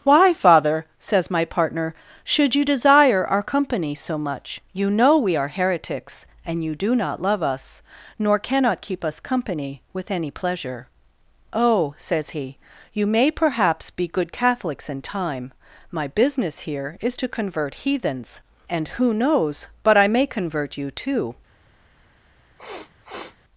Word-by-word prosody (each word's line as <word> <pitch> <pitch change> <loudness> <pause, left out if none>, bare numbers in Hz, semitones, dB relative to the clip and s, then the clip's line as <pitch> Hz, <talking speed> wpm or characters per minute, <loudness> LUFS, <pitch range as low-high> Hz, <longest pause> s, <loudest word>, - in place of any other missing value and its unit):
"Why, 320 +7 +8
father," 160 - +5
says 195 -5 0
my 170 -3 +1
partner, 165 -1 -2 0.3
"should 285 -3 +3
you 285 0 +3
desire 280 -6 +6
our 200 +1 0
company 240 - -1
so 155 +2 -6
much? 145 -3 -6
you 200 +1 -1
know 255 +10 +6
we 195 - +1
are 140 -1 -1
heretics, 180 - -3 0.2
and 165 0 -4
you 155 -1 -4
do 215 +8 0
not 235 -8 -1
love 195 -1 0
us, 130 -2 -4 0.3
nor 210 -1 +2
cannot 245 -4 +1
keep 185 -3 -8
us 155 -1 -3
company 155 - -4
with 185 +1 -7
any 170 -7 -3
pleasure." 135 -10 -5 0.7
"Oh," 215 -11 +2
says 155 -4 -3
he, 140 -3 -8 0.4
"you 210 -1 0
may 230 +6 +4
perhaps 235 - +1
be 180 - -3
good 170 0 -3
Catholics 245 - -1
in 135 -2 -6
time; 135 -9 -5 0.4
my 155 -4 -4
business 220 - 0
here 145 +2 -6
is 245 +3 -2
to 255 - -3
convert 175 - -4
heathens, 240 - -4 0.3
and 165 -3 -3
who 240 -3 +3
knows 230 - +1 0.2
but 215 -1 +6
I 200 0 +8
may 245 +6 +3
convert 160 - -4
you 140 -1 -6
too?" 235 - -3
185 Hz, 150 wpm, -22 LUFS, 155-240 Hz, 0.7 s, Why